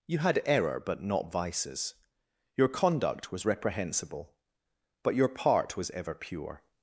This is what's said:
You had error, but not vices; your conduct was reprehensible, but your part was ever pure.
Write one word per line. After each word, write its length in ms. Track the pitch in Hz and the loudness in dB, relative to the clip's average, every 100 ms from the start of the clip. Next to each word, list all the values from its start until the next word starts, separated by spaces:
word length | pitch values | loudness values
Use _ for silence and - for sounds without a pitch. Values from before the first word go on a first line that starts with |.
| - | -2
You 120 | 160 | 0
had 220 | 175 139 | 2 2
error, 340 | - 143 82 65 | 2 2 2 -2
but 220 | - - | -4 -4
not 300 | 98 98 80 | 0 -2 0
vices; 640 | 90 87 - 69 67 - - _ _ _ _ _ - | -2 -2 -4 -6 -6 -8 -10 _ _ _ _ _ 2
your 100 | 131 | 2
conduct 640 | - 180 156 85 - - | 4 2 4 0 -2 -8
was 160 | 92 | -2
reprehensible, 920 | 107 101 110 104 90 - 82 73 78 _ _ _ _ _ _ _ | 0 2 0 -2 -2 -4 -4 -10 -12 _ _ _ _ _ _ _
but 120 | 120 | 0
your 140 | 120 131 | 2 2
part 480 | - 151 104 - - | 2 2 2 0 -6
was 140 | 87 | -6
ever 240 | - 82 | -6 -8
pure. 480 | 78 - 82 73 76 _ _ | -8 -8 -8 -8 -12 _ _